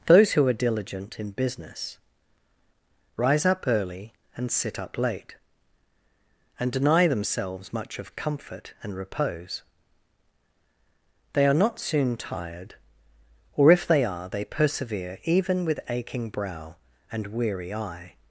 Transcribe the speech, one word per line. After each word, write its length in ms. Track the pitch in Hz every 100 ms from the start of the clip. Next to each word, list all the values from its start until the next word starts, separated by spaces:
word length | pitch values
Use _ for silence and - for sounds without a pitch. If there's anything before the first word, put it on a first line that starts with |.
| -
Those 260 | 180 208
who 140 | - 131
are 60 |
diligent 640 | 113 123 110 101 95 101 -
in 120 | 104
business 640 | 101 127 - 80 - - - _ _ _ _ _ _ _ _ _ _ _ -
rise 280 | 123 147
up 220 | 180 185 -
early 480 | 110 95 90 110 _ _
and 160 | - 123
sit 280 | - 110 -
up 180 | 95 -
late, 380 | 123 95 - - _ _ _ _ _ _ _ _ _ _ _ -
and 120 | 127
deny 360 | 131 139 165 180
themselves 680 | 113 104 - 95 92 98
much 260 | 117 107 -
of 160 | 95
comfort 580 | - 151 147 - 95 - -
and 140 | 107
repose. 680 | 95 95 - 139 85 90 - _ _ _ _ _ _ _ _ _ _ _ _ _ _ _ _ _
They 120 | 147
are 80 | 139
not 260 | 147 220 -
soon 380 | - 151 131 117
tired, 580 | - 87 85 85 95 - _ _ _ _ _ _ _
or 160 | - 143
if 140 | 175
they 180 | - 156
are 240 | 113 87 92
they 160 | 104
persevere 760 | 104 - 151 - 120 104 90 92
even 420 | - 180 185 185
with 140 | 170 151 -
aching 420 | 123 117 127 113
brow 460 | 107 98 85 80 80 _ _ _
and 160 | 110 101
weary 460 | 113 117 95 90
eye. 420 | 107 104 85 90 _ _